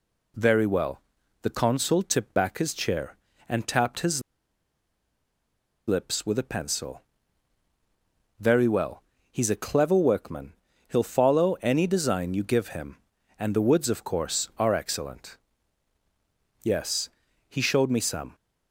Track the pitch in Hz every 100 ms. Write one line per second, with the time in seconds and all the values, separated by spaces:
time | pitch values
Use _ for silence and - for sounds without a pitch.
0 | _ _ _ 107 113 110 107 95 73 67
1 | _ _ _ _ - - 120 135 - 170
2 | 190 135 110 98 95 - 160 - - 85
3 | 67 - _ _ - 120 - 127 120 -
4 | 175 147 - _ _ _ _ _ _ _
5 | _ _ _ _ _ _ _ _ - 92
6 | - - - 110 - 98 73 - 67 64
7 | _ _ _ _ _ _ _ _ _ _
8 | _ _ _ _ 107 120 120 104 71 -
9 | _ _ _ - 110 104 - 147 151 190
10 | 151 101 - 78 69 _ _ _ _ 123
11 | 113 - 131 147 180 180 113 139 180 190
12 | 139 92 90 95 101 120 104 87 73 -
13 | _ _ _ _ 107 104 110 160 135 110
14 | - 87 78 - - - 113 92 - -
15 | 71 64 - - _ _ _ _ _ _
16 | _ _ _ _ _ _ 117 90 - -
17 | - _ _ _ _ - 127 139 135 120
18 | - 85 65 - _ _ _